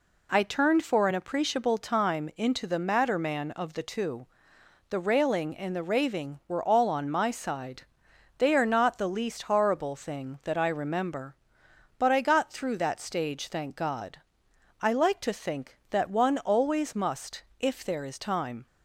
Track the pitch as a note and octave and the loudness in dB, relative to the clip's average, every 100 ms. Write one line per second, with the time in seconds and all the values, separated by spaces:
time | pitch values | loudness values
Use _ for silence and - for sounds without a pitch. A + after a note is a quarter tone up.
0 | _ _ _ G3 G3+ - D4 D#4+ - A3+ | _ _ _ 2 2 2 4 4 4 2
1 | G3 F#3 - C#4 D4+ C4+ A#3+ A3 - A3+ | 4 0 -2 -2 0 0 0 -2 0 0
2 | G3 D#3+ D3+ - A3+ B3+ F#3 E3+ F3+ G#3+ | 2 0 -4 -2 0 0 -2 -2 2 2
3 | B3+ F#3 D#3+ D3+ D3 - E3+ E3 D#3+ - | 2 0 0 -2 -4 -6 -6 -6 -6 -4
4 | F3+ A#2+ B2+ _ _ - - _ _ G3+ | -4 -4 -12 _ _ -20 -20 _ _ -4
5 | F3+ B3 D4 F#3+ D#3 E3 F#3+ F3+ E3+ A3+ | 2 2 4 2 -2 -6 -6 -6 0 0
6 | C#4+ F#3+ C#3+ C#3+ _ F3 - A3+ A#3 D3 | 0 -2 -6 -12 _ -4 4 4 4 0
7 | C#3+ D#3+ A3 A#3+ - C#3 C3 C3 - _ | -2 0 -2 -2 -6 -6 -8 -14 -20 _
8 | _ _ _ _ C4+ D4+ A3+ A3+ A#3+ - | _ _ _ _ 4 4 4 4 2 0
9 | F#3+ G3 A#3 - - G#3 G#3 E3+ C#3+ C#3 | -4 -2 -4 -6 0 4 4 2 -4 -8
10 | - C#3+ C3 C#3 - D#3+ E3 D3+ D3 E3+ | -8 -8 -8 -8 -4 0 0 0 -2 -2
11 | F#3 D3+ C3+ _ _ _ _ - _ _ | -2 -6 -10 _ _ _ _ -20 _ _
12 | B3+ C4+ C4+ D#4 - - C4 G3+ E3 - | 4 4 4 2 2 -6 -4 0 0 -2
13 | - F3 D#3 D3 - D#3+ D3 - D#3+ C3 | -4 -2 -2 -4 -6 -6 -6 -4 -4 -4
14 | F#2+ - _ _ _ _ _ _ A3 A#3+ | -8 -14 _ _ _ _ _ _ 0 4
15 | E4+ G4+ - G#3 - D3 B2+ _ _ G3+ | 2 2 -4 -4 -4 -6 -8 _ _ 0
16 | F3+ G3+ B3+ C#4 - G#3+ C#4 D4+ D4+ G#3 | 0 2 2 2 2 2 4 0 -2 -2
17 | F#3 C3+ - - _ _ C4 - - D#3+ | -2 -2 -10 -16 _ _ -2 -2 -6 -4
18 | C#3 - - F#3 C3 A#2+ - _ | -6 -8 -4 -2 -2 -8 -14 _